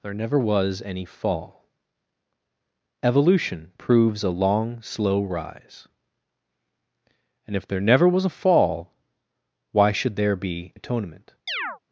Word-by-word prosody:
There 100 - -9
never 115 +7 -1
was 100 -5 0
any 95 -2 -8
"Fall." - - -6 1.4
Evolution 125 - +2
proves 115 -3 +3
a 95 - +1
long 105 +6 -1
slow 100 -2 -1
rise. 90 -5 -9 1.6
And 105 - -7
if 95 - -4
there 95 -1 -3
never 125 - +6
was 185 +1 +2
a - - +2
Fall, 90 - +2 0.8
why 105 0 +5
should 105 +2 -2
there 105 0 +1
be 90 -1 -7
Atonement? 110 -9 -7
105 Hz, 115 wpm, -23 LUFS, 95-120 Hz, 1.6 s, never